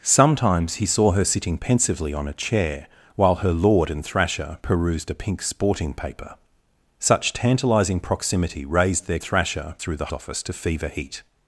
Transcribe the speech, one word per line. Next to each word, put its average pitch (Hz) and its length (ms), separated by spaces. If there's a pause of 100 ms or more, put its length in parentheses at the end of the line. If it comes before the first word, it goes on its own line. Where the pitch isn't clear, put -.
Sometimes 113 720
he 107 120
saw 107 240
her 92 140
sitting 87 340
pensively 85 520
on 73 160
a 73 60
chair 76 540 (280)
while 92 200
her 92 160
lord 85 400
and 76 120
thrasher 82 600
perused 85 480
a - 40
pink - 280
sporting 95 500
paper. - 420 (640)
Such - 360
tantalizing 110 680
proximity 85 680
raised 87 420
their 85 140
thrasher 82 580
through 80 180
the 73 160
Office - 300
to - 100
fever 80 360
heat. - 340 (240)